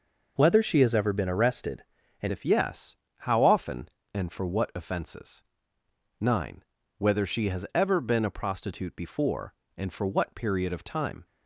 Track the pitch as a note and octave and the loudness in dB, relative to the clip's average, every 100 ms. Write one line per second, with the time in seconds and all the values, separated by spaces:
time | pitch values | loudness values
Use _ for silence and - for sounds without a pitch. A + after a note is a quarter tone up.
0 | _ _ _ - D#3 G#3+ G#3+ D#3 B2 A2 | _ _ _ 4 6 6 4 4 6 4
1 | G#2 G2+ F#2 F#2 A#2+ - - C2 - _ | 2 0 0 2 2 0 -6 -8 -14 _
2 | _ _ G2 G2 D3 A3 - - - - | _ _ -4 -4 0 0 0 -6 -16 -18
3 | _ _ - A#2 C#3+ G3+ - B1+ - _ | _ _ 0 4 6 4 0 -8 -10 _
4 | _ G2+ F2+ - F#2 G2 A2+ F2+ - F2+ | _ -4 -4 -4 -2 -2 -2 -6 -6 -6
5 | E2 - - - _ _ _ _ _ _ | -6 -12 -16 -18 _ _ _ _ _ _
6 | _ _ G#2+ A2 B1 G1+ _ _ _ _ | _ _ 0 0 -2 -12 _ _ _ _
7 | G#2 G2+ G2 - G#2 F#2 F#2+ - F#3+ F#3 | 0 2 0 -2 -2 -2 -2 -2 2 0
8 | A#2 A#2 G#2+ - G#2 F#2+ G2+ - F2+ - | 2 0 0 -2 -6 -4 -6 -6 -8 -8
9 | E2+ - C#3+ C2 G1+ _ _ - F#2+ - | -8 -2 -2 -2 -8 _ _ -8 -8 -4
10 | G2 C#3 - - A2+ F#2+ F#2 E2+ - D#3+ | -2 -2 -2 -4 -2 0 -2 -4 -6 -6
11 | C#3+ E2+ - _ | -6 -8 -18 _